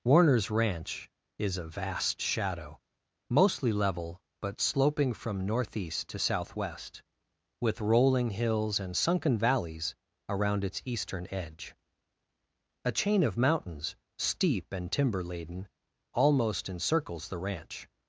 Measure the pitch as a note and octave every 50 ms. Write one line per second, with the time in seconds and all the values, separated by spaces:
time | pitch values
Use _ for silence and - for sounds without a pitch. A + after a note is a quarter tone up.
0 | _ A#2+ C#3 E3+ F3 D#3 C3 A#2 G#2+ - G#2+ A2 A2+ G#2+ F2+ E2 E2 - - -
1 | - _ _ _ _ _ _ - G#2+ G2 F2+ F#2 E2 E2 E2 G2 F#2+ G2 F2+ F2
2 | - - - - - - - A2+ G#2 F#2+ F2+ E2 D#2 D2 D2+ - _ _ _ _
3 | _ _ _ _ _ _ A#2+ C#3 F#3 G3+ - - - A#2+ G#2 G2+ G2+ G2 F2 F2
4 | E2 E2 E2+ - _ _ _ _ - G2+ G2 - - - - C3+ C3+ D3 D3 -
5 | C#3+ C3 A#2 - - A2+ G2+ F#2+ F#2+ G2 A2 B2 B2 - - G#2+ F#2 E2 - -
6 | - - - G2 - - A2 F#2 F2+ - - G#2 G2+ F2+ - - - - - -
7 | _ _ _ _ _ _ _ _ _ _ _ _ A#2+ A2+ G#2 - G#2+ G#2 A2+ A#2+
8 | C3 C3+ C3 B2+ B2 A#2 G2+ G2+ A#2+ A2+ A2+ G#2+ G#2+ A2 G#2 - G2 F2+ F2+ -
9 | - E3+ F3+ F3 - D#3 B2 G#2 A2 A#2+ C3+ B2 F2 E2 D#2+ D#2+ D#2 - - _
10 | _ _ _ _ _ - G#2 F#2+ G#2 G2+ G#2 G2+ G2 F#2 - - - B2+ A#2+ A2
11 | - - - F2 F2+ - F#2+ F#2+ E2+ D#2 D#2 - - - - _ _ _ _ _
12 | _ _ _ _ _ _ _ _ _ _ _ _ _ _ _ _ _ B2 - -
13 | - G3+ G#3+ G3+ D#3+ A2+ F2+ A2+ A#2+ C#3 E3 - - F2 D#2+ D2 D#2 - - _
14 | _ _ _ - - - - _ - F3 B2 F#2+ - _ - F#2 F2+ F2 - -
15 | C#3+ B2+ G2+ F#2+ F2 F2 F2+ E2+ E2+ D#2+ E2+ F#2 F#2+ - _ _ _ _ _ _
16 | _ _ _ A#2 C3 D3+ D3 C3 A#2 A2 G2+ - - - F#2 F2 - - D#3 E3
17 | D3 - F2 E2 - - F#2+ F2 F2+ G2+ G2 E2 - _ - - - _ _ _
18 | _